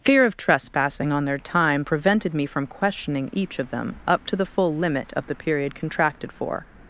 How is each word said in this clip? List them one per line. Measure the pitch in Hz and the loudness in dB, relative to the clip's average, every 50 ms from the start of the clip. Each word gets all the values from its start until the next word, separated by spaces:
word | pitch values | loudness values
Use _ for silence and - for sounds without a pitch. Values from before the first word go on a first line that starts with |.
| _ | _
Fear | - 277 269 254 | 6 6 6 6
of | 233 - | 4 2
trespassing | - - - 160 135 - - - 147 139 143 - - - 147 143 | -2 2 2 2 2 2 -2 0 0 0 0 0 -2 0 0 2
on | 143 143 | 2 2
their | 139 139 | 0 -2
time | 139 - - - 175 165 156 143 143 147 | -4 -6 0 2 2 4 4 2 2 0
prevented | - 165 147 147 190 208 214 - 180 156 | 0 -2 2 2 2 2 2 0 -2 -2
me | 151 143 | -2 -4
from | 139 - 143 139 | -2 -2 -4 -6
questioning | - - - 196 202 190 - - - 143 139 135 - - | -6 -4 -2 -2 -2 -2 -2 -6 -4 -4 -4 -4 -4 -2
each | 196 190 - - - | -4 -4 -4 -4 -6
of | 131 123 | -6 -4
them | - 120 113 120 - - - | -4 -6 -6 -6 -10 -6 0
up | - 175 - - | 0 0 0 0
to | - - | -4 -2
the | 185 190 | -2 -2
full | - - - 190 170 151 | -2 0 0 0 0 0
limit | 151 175 170 143 131 - - - | 0 0 0 0 -2 -4 -4 -6
of | - - | -6 -4
the | - 143 | -4 -8
period | - - 160 156 143 139 147 - | -6 -2 -2 -2 0 -2 -4 -6
contracted | - - 156 - - 160 151 143 - - - - | -6 -8 -6 0 0 0 0 0 -4 -12 -14 -8
for. | - - - - - - - - - - | -8 -6 -4 -4 -6 -8 -12 -20 -20 -20